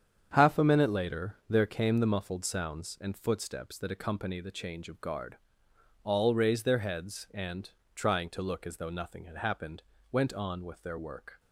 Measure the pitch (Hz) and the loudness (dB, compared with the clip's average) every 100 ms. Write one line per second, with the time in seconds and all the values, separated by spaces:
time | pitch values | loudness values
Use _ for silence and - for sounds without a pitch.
0 | _ _ _ - 151 - 151 147 139 101 | _ _ _ 6 8 8 6 6 4 2
1 | 87 82 95 - - 110 104 - 113 117 | -2 -4 -6 -10 2 4 4 2 2 4
2 | 113 101 - 92 - 98 82 76 - - | 4 0 -2 -6 -4 -4 -4 -6 -10 -8
3 | 98 98 - 107 - 65 64 - 92 95 | -8 -4 -2 -2 -4 -10 -10 -8 -8 -4
4 | - 101 98 90 92 - 90 85 82 80 | -4 -4 -4 -6 -8 -8 -8 -8 -12 -10
5 | 85 73 62 - _ _ _ _ _ _ | -6 -6 -8 -16 _ _ _ _ _ _
6 | 104 101 117 113 113 113 127 127 101 85 | 0 4 4 6 4 4 2 2 0 -4
7 | 92 - - 101 92 90 - _ _ - | -8 -12 -12 -8 -6 -6 -10 _ _ -2
8 | 110 92 85 - 95 85 90 82 82 87 | 0 2 -2 -6 -4 -4 -8 -8 -6 -6
9 | 85 85 82 80 110 98 78 82 _ _ | -8 -12 -14 -4 -4 -4 -8 -12 _ _
10 | _ 123 135 98 98 90 87 80 87 82 | _ 0 0 -2 -4 -4 -8 -10 -8 -8
11 | 80 65 - - _ | -8 -12 -14 -20 _